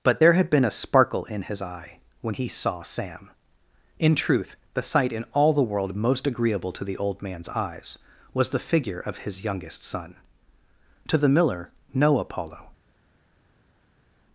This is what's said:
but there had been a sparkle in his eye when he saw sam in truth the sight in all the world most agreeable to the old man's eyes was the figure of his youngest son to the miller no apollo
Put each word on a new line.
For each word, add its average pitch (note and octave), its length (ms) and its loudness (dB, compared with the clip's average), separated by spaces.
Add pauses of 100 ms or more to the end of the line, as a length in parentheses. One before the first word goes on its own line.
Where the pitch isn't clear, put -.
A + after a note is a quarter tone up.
but B2 180 4
there E3 140 8
had E3+ 160 2
been C#3 160 4
a G#2+ 60 2
sparkle A#2+ 540 2
in G#2 180 -6
his G2+ 180 -6
eye F2+ 380 -10 (220)
when A2 140 -4
he B2 140 -4
saw F2+ 340 -2
sam F2+ 480 -6 (680)
in D#3+ 160 4
truth B2 420 0 (180)
the B2+ 80 -2
sight C3 280 0
in A2+ 220 -8
all D3+ 200 4
the C#3+ 100 2
world G2+ 340 -2
most B2 300 0
agreeable A2+ 460 -2
to - 120 -8
the G2 120 -6
old G2+ 260 -4
man's F2+ 260 -10
eyes - 480 -6 (380)
was B2+ 160 0
the C3+ 80 -2
figure A2+ 400 -2
of - 200 -8
his G2+ 240 -6
youngest F#2+ 400 -6
son F2 340 -6 (920)
to D#3+ 100 0
the C#3+ 120 4
miller C3 420 2 (240)
no C#3+ 240 4
apollo - 480 -6 (1700)